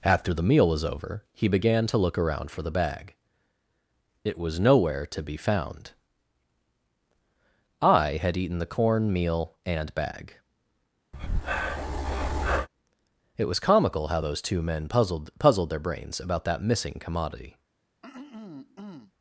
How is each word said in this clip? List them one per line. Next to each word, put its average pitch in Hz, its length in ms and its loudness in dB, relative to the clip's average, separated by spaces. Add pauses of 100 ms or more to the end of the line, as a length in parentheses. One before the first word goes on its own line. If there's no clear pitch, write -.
After 92 300 2
the 82 100 0
meal 117 240 6
was 80 160 0
over, 82 500 -6
he 107 160 0
began 113 380 4
to 117 100 0
look 90 200 2
around 80 320 -2
for - 120 -8
the 76 100 -4
bag. 82 440 -2 (1080)
It 104 140 -4
was 82 220 -4
nowhere 87 480 4
to - 140 -8
be 76 140 -8
found; - 560 -4 (1900)
I 82 340 4
had 87 220 0
eaten 87 220 -2
the 85 120 -4
corn 110 400 2
meal 82 540 0
and 78 280 -2
bag. - 420 -6 (3000)
It 104 60 0
was 85 160 0
comical 123 480 4
how 82 120 0
those 78 220 -2
two 90 220 -2
men 80 260 -2
puzzled 87 500 0
puzzled 95 300 4
their 78 100 -4
brains 76 440 -6
about 85 240 -2
that 82 180 -2
missing 113 360 -2
commodity. 76 580 -6 (1600)